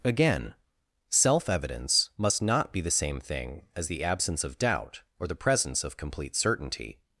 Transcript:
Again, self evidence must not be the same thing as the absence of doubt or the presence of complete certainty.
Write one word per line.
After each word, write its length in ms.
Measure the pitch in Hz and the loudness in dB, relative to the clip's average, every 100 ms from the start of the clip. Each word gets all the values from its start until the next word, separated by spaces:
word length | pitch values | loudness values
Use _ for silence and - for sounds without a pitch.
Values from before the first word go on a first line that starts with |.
Again, 520 | 123 120 156 78 55 - _ _ _ _ _ | 0 2 2 2 -4 -14 _ _ _ _ _
self 400 | - 131 156 - | 4 6 4 2
evidence 600 | 90 69 60 64 - - - | 0 0 -6 2 2 2 0
must 240 | 104 - | 2 2
not 300 | 107 127 - | 2 2 0
be 100 | 95 | -2
the 80 | 82 | 0
same 300 | - 73 69 | 0 0 -4
thing 440 | - 71 62 73 - | -6 -6 -6 -10 -12
as 120 | - 82 | -8 -6
the 160 | 80 | -2
absence 400 | 82 92 - 80 | -2 0 0 -2
of 140 | 69 65 | -4 0
doubt 440 | 120 78 - - _ _ | 0 0 -4 -16 _ _
or 80 | 87 | -6
the 80 | |
presence 480 | 82 135 135 71 64 | 0 2 2 0 -2
of 140 | 73 - | -4 -6
complete 380 | 76 76 69 | -8 -6 -6
certainty. 680 | - - 113 67 - 55 - _ _ | 0 0 0 -4 -8 -8 -14 _ _